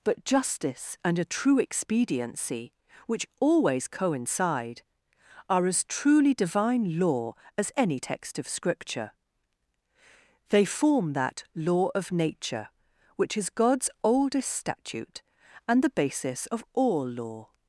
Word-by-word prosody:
But 460 Hz, -, -1 dB
justice 255 Hz, -, -1 dB
and 175 Hz, -1 st, +1 dB
a 175 Hz, -, 0 dB
true 275 Hz, -, +3 dB
expediency, 125 Hz, -, -2 dB, 0.3 s
which 225 Hz, -1 st, -2 dB
always 270 Hz, -, +3 dB
coincide, 145 Hz, -6 st, -2 dB, 0.7 s
are 180 Hz, -1 st, +3 dB
as 185 Hz, -2 st, +4 dB
truly 290 Hz, -1 st, +5 dB
divine 205 Hz, -3 st, 0 dB
law 125 Hz, -11 st, 0 dB, 0.2 s
as 205 Hz, -, -1 dB
any 180 Hz, -, +1 dB
text -, -, -7 dB
of -, -, -7 dB
Scripture. -, -, -4 dB, 1.4 s
They 205 Hz, -1 st, +6 dB
form 260 Hz, -, +2 dB
that" 130 Hz, -2 st, -3 dB
law 175 Hz, +3 st, +1 dB
of 195 Hz, -1 st, -3 dB
nature" 165 Hz, -3 st, -3 dB, 0.5 s
which 390 Hz, -, -1 dB
is 200 Hz, -4 st, -1 dB
God's 250 Hz, +3 st, +3 dB
oldest 265 Hz, +4 st, +2 dB
statute -, -, -6 dB, 0.4 s
and 235 Hz, +3 st, +5 dB
the 320 Hz, -, +4 dB
basis 135 Hz, -, -2 dB
of 230 Hz, +1 st, -6 dB
all 235 Hz, -, +2 dB
law. 115 Hz, -3 st, -9 dB
185 Hz, 120 wpm, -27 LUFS, -, 1.4 s, They